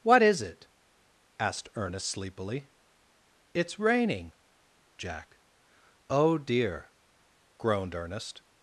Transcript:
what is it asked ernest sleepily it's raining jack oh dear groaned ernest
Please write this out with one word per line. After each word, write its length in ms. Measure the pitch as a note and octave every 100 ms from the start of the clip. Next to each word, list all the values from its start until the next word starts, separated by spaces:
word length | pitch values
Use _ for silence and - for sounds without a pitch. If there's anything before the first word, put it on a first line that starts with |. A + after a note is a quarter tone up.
what 200 | A3+ B3
is 180 | G#3+ E3+
it 260 | F#2+ - - _ _ _ _ _ _ -
asked 300 | G#2+ - -
ernest 320 | - F#2+ F#2 -
sleepily 640 | - G2 F#2+ F#2+ C3 C#3 _ _ _ _ _ _ _ _
it's 260 | E3+ E3+ -
raining 540 | G#3+ B3 A3+ G#2 E2 _ _ _ _ _ _ -
jack 400 | F#2 D#2 - _ _ _ _ _ _ _ -
oh 300 | C3+ D#3+ D#3+
dear 540 | C#3 A#2+ A2 D#2+ - _ _ _ _ _ _ _
groaned 360 | A2+ G#2 F#2
ernest 480 | F2 E2+ G2 - - _ _